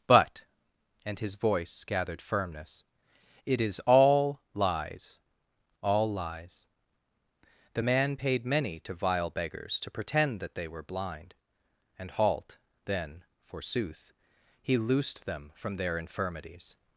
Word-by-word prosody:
"But" - - +8 0.6
and 105 -1 -5
his 105 -3 -3
voice 100 -5 0
gathered 90 -4 -3
firmness, 85 -6 -4 0.6
"it 130 -3 +2
is 100 -6 0
all 140 +2 +7
lies 100 -2 -2 0.6
all 105 +2 +3
lies. 85 -2 -7 1.1
The 115 - -1
man 135 +3 +3
paid 130 -3 0
many 130 - 0
to 95 - -9
vile 90 -1 0
beggars - - -3
to - - -6
pretend 150 -9 +1
that - - -8
they 85 -2 -5
were 80 0 -10
blind 95 -1 -7 0.6
and - - -10
halt, - - 0 0.3
then, 85 -4 -4 0.2
forsooth, - - -2 0.5
he 130 -1 +3
loosed 130 +5 0
them 75 -2 -7
from 110 -4 -6
their 90 -3 -1
infirmities." 85 -1 -4
95 Hz, 125 wpm, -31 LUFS, 85-125 Hz, 1.1 s, But